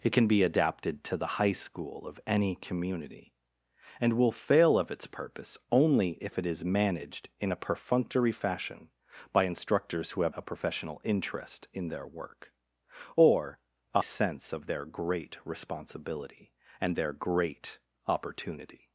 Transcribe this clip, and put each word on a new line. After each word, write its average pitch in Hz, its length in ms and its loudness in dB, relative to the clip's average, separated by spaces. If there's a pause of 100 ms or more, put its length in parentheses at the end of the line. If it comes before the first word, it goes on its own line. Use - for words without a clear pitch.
It 113 100 2
can 117 140 6
be 104 160 6
adapted 82 640 0
to 92 120 -2
the 78 200 -4
high 104 140 4
school 76 560 -8
of 76 180 -12
any 104 300 0
community, 87 800 -8 (680)
and 120 140 2
will 117 180 4
fail 147 480 4
of 82 100 -2
its - 160 -8
purpose - 520 -12 (140)
only 123 480 4
if - 200 -6
it 87 60 -4
is 82 200 -2
managed 92 640 -2 (100)
in 98 120 -2
a 87 100 -6
perfunctory 123 720 0
fashion - 580 -6 (420)
by 98 120 4
instructors 90 680 -2
who 95 100 -2
have 82 140 0
a 87 80 -10
professional 82 600 -6
interest - 680 -4
in 92 160 -6
their 71 180 -8
work, - 440 -14 (640)
or 98 440 6 (340)
a 101 80 6
sense 90 540 0
of 76 160 -6
their 73 160 -4
great 85 600 -4
responsibility 78 1080 -10 (280)
and 90 140 0
their 80 180 -2
great 87 680 -2 (280)
opportunity. - 760 -6 (120)